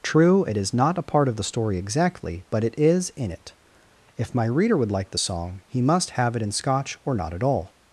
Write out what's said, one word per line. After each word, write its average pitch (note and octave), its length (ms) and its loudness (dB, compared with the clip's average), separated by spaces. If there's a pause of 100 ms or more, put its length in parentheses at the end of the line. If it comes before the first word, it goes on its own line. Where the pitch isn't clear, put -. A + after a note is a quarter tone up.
True F3 420 4
it G#2+ 120 -2
is G2 160 -2
not C#3+ 240 2
a E3 60 -6
part D3 240 2
of A#2+ 80 -2
the A2+ 80 -4
story A2 340 -2
exactly, G2+ 720 -2
but A2 140 0
it A2+ 140 -2
is E3+ 380 2
in A2+ 160 -4
it. - 220 -14 (640)
If - 180 -4
my A#2 100 2
reader F3 320 2
would A2+ 140 0
like F#2+ 200 -2
the E2+ 80 -4
song, F#2 500 -6
he B2+ 140 -2
must D#3+ 300 2
have A#2+ 240 0
it A2+ 80 -2
in G#2 80 -2
Scotch C3+ 540 -2
or C3+ 100 -2
not E2+ 180 -4
at F2+ 100 -4
all. A#2+ 300 -2 (200)